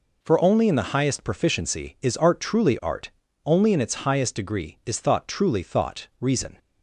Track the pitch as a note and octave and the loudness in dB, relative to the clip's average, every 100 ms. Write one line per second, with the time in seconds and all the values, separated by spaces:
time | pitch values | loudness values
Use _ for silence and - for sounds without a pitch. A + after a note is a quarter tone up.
0 | _ _ - E3 F3 A3 A3+ C#3 G2 C#3 | _ _ 0 4 4 4 4 2 0 0
1 | D3 - - G#2+ E3+ - D#2+ D#2+ C#2+ _ | 0 -2 -6 -2 -2 -2 -6 -8 -10 _
2 | B2+ - E3 - - A3 F#3+ A2+ E2 A#1+ | -4 2 2 2 -2 0 2 0 -4 -6
3 | - _ _ _ - F3 A3 F3+ A2 - | -10 _ _ _ 0 4 4 2 0 -2
4 | C#3 C#3 B2 - F#2+ G#2 D#2+ _ - A2+ | -2 0 -2 -4 -4 -6 -6 _ -8 -4
5 | - A2+ - - G3 G#2 E2+ A2+ D2 - | 0 0 -2 -2 0 0 -2 -2 -2 -8
6 | - _ B2+ A#2+ D#2 - _ _ | -18 _ -2 -2 -4 -14 _ _